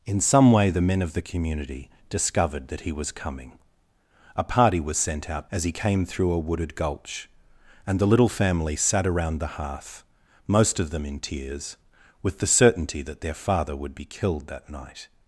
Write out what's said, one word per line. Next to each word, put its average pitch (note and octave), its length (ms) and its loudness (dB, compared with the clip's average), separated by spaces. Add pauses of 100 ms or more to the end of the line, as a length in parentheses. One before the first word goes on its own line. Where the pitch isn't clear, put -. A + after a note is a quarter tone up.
In G2+ 140 -2
some C3+ 320 8
way G2+ 200 6
the F2 100 2
men F#2 200 2
of E2+ 120 -2
the - 80 -2
community D2+ 680 -6 (200)
discovered D2 600 -2
that D2+ 120 -8
he - 100 -6
was D2 200 -6
coming. C2 480 -12 (760)
A - 80 -2
party A2 360 4
was D2+ 180 -4
sent D2+ 320 -4
out D2+ 220 -8
as F2 120 -4
he F2 80 0
came G2 340 0
through F2+ 260 0
a E2+ 60 0
wooded E2 360 -4
gulch, - 540 -6 (580)
and F#2+ 140 0
the G2+ 80 4
little A2+ 220 6
family E2 460 0
sat F#2+ 300 0
around E2 340 0
the - 180 -8
hearth, - 460 -10 (420)
most G#2+ 340 2
of D#2+ 100 -2
them D2+ 140 -4
in C#2+ 160 -6
tears, C#2 560 -8 (460)
with G2 160 -2
the G#2 80 -2
certainty F2+ 560 4
that C#2+ 180 -12
their D#2 140 -6
father D#2 420 -2
would C#2 180 -10
be D2+ 120 -14
killed D#2 400 -4
that C#2 240 -14
night. C2+ 380 -16 (200)